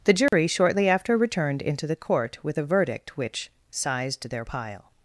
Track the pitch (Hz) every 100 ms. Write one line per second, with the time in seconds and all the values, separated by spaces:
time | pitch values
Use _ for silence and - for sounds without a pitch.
0 | - 190 277 180 170 - 180 196 196 185
1 | - 233 233 - 147 139 - 147 151 160
2 | - 170 117 - 151 151 147 190 156 110
3 | - - 117 - - _ _ - 147 127
4 | 135 135 120 117 113 135 110 101 _ _